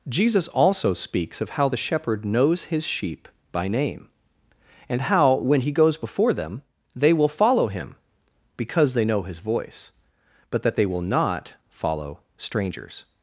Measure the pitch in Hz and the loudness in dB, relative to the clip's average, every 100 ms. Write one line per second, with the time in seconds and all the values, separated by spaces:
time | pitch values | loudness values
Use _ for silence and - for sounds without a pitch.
0 | - 127 226 214 - 127 160 196 107 90 | -4 0 2 2 0 2 2 4 0 0
1 | - 98 82 - 104 - 139 127 - 160 | -2 -4 -4 -6 -6 0 0 0 -2 -4
2 | - 107 107 113 143 175 - 156 151 - | -2 -4 0 2 2 0 -2 -6 -4 -6
3 | 92 78 - _ _ 87 95 113 143 80 | -6 -8 -14 _ _ -4 -2 0 -2 -6
4 | - _ _ _ _ _ _ - - 127 | -18 _ _ _ _ _ _ -20 -6 -4
5 | 131 196 143 131 123 143 127 147 160 151 | 0 4 4 4 2 2 2 4 4 2
6 | - - 233 117 78 117 _ _ _ 127 | -6 0 0 0 -4 -10 _ _ _ 0
7 | 147 165 147 - 220 254 113 95 64 - | 2 4 2 2 2 2 0 -4 -8 -14
8 | _ _ _ _ _ - 113 175 143 123 | _ _ _ _ _ -8 -2 2 2 2
9 | 110 107 90 82 101 117 - - - _ | 2 0 -2 -8 -4 -4 -4 -10 -10 _
10 | _ _ _ _ _ - 120 110 101 90 | _ _ _ _ _ -2 0 2 0 0
11 | 90 131 131 85 - - _ _ 80 78 | 0 0 0 -4 -8 -20 _ _ -4 -4
12 | 73 73 _ _ - 113 98 - - - | -6 -12 _ _ -6 -4 -4 -6 -14 -18
13 | - _ | -20 _